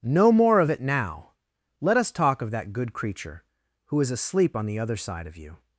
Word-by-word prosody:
No 175 - +5
more 225 -2 +6
of 160 -3 +3
it 155 - -2
now! 115 - -4 0.5
Let 210 +9 +3
us 245 - +1
talk 140 -6 +1
of 120 -3 -6
that 105 -3 -7
good 120 0 -6
creature 105 -4 -9 0.4
who 150 0 -2
is 140 -3 0
asleep 165 - 0
on 110 -1 -4
the 105 +1 -5
other 115 0 -4
side 90 -5 -9
of 80 +2 -17
you. 80 0 -18
125 Hz, 220 wpm, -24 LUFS, 105-165 Hz, 0.5 s, more